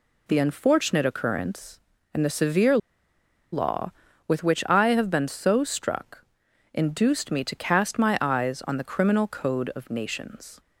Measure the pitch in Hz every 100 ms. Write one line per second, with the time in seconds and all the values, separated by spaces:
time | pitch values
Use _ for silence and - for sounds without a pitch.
0 | _ _ - 151 143 - 254 302 - 165
1 | 131 - 120 90 90 - - - _ _
2 | _ 156 147 - 151 160 240 262 _ _
3 | _ _ _ _ _ 160 71 50 - _
4 | _ _ - 156 170 165 - 185 226 233
5 | 214 160 139 - 185 226 285 - - -
6 | - - _ _ _ _ _ - 156 156
7 | 240 294 - 147 131 - - 180 208 -
8 | 220 208 143 131 127 131 - 135 143 -
9 | 190 208 208 - 135 127 120 - - 117
10 | 107 - - - - - _ _